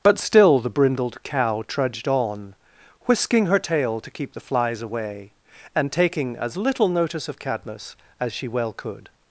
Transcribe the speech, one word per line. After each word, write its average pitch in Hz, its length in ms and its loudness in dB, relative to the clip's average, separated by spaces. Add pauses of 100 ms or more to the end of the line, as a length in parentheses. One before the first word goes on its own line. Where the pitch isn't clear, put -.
But - 140 6
still 185 420 6
the 117 120 -2
brindled 131 520 0
cow 113 440 -2
trudged 131 400 -4
on, 104 480 -2 (500)
whisking 226 400 2
her 175 140 2
tail 123 420 0
to - 80 -16
keep - 240 -8
the - 60 -10
flies 120 420 -2
away, 104 500 -8 (440)
and 143 160 0
taking 160 440 0
as 120 220 -6
little 233 300 0
notice 170 420 -2
of 135 80 -10
Cadmus 110 580 -8 (240)
as 123 140 -2
she - 140 -8
well 117 260 -2
could. 104 360 -10 (220)